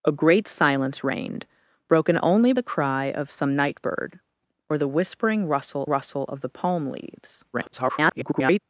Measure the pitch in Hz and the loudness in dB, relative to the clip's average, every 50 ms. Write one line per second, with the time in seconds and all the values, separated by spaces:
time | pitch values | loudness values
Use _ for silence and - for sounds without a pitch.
0 | - 151 147 147 156 160 175 214 - - - - 160 143 139 135 135 135 143 - | 2 0 0 4 4 6 6 4 2 -2 -2 2 2 2 2 2 -2 -2 -4 -4
1 | - 135 - 92 - - - - - _ _ _ _ _ _ _ _ _ 165 160 | -4 -4 -4 -4 -6 -8 -8 -10 -12 _ _ _ _ _ _ _ _ _ 2 4
2 | 156 - 170 - - 165 185 220 233 247 262 254 240 - - - 147 139 135 135 | 4 4 2 2 4 4 4 4 4 4 2 0 -2 -2 -2 -2 0 0 0 -2
3 | 135 139 - - 147 - - - 151 139 139 143 143 143 - - - 127 - - | -2 -2 -4 -4 -6 -8 -6 -2 -2 0 2 2 0 0 -2 -4 -6 -6 -4 -4
4 | - - - - _ _ _ _ _ _ _ _ _ _ 151 143 147 135 139 160 | -8 -8 -10 -20 _ _ _ _ _ _ _ _ _ _ -2 0 0 0 0 0
5 | 185 - - _ - 220 220 214 196 151 151 143 143 - - 139 139 151 147 139 | -2 -2 -4 _ -2 0 0 0 0 0 -2 -2 -2 -4 -6 -6 -2 -2 -2 -2
6 | - - - 143 135 131 139 139 - - _ - - 180 180 170 147 131 - - | -2 -4 -6 -6 -6 -6 -8 -8 -8 -10 _ -4 -2 0 0 0 -2 -4 -6 -8
7 | - - - - _ - - - - _ - 120 - - - - 127 131 - - | -12 -14 -18 -20 _ -20 -20 -20 -20 _ -6 -6 -6 -6 -8 -4 -4 -2 0 2
8 | 151 170 - - 127 - 156 - 135 139 180 214 _ | 2 2 2 0 -6 -4 -2 0 2 2 2 2 _